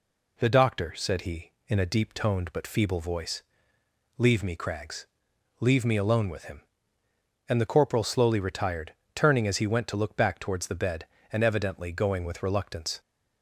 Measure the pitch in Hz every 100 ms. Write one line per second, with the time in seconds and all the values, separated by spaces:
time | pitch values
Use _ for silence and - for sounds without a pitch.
0 | _ _ _ _ 123 131 131 - 82 -
1 | - 90 - 82 - _ _ 101 92 113
2 | 110 - 110 95 87 87 - - 98 90
3 | 82 85 80 - _ _ _ _ _ _
4 | _ - 123 113 92 85 - 78 76 -
5 | - _ _ _ _ _ 117 131 117 107
6 | 101 117 101 73 - 73 _ _ _ _
7 | _ _ _ _ - 120 110 151 143 120
8 | 104 - 120 110 95 - 98 85 80 _
9 | _ - 156 131 107 95 107 117 110 104
10 | 107 - 107 - - 92 - 90 95 82
11 | - _ _ 110 113 107 95 92 87 87
12 | 101 95 87 - 95 98 - 85 80 -
13 | _ _ _ _